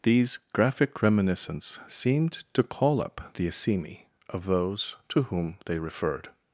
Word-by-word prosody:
These 120 +2 +4
graphic 135 0 +2
reminiscences 100 -4 +2
seemed 155 +7 +1
to 130 - +4
call 135 +4 +2
up - - -10
the 90 - -2
assimi 90 +3 -1 0.2
of 95 0 -7
those 95 +2 0
to 150 - +3
whom 85 -5 -4
they 85 - -2
referred. 80 -1 -4
105 Hz, 140 wpm, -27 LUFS, 90-130 Hz, 0.2 s, These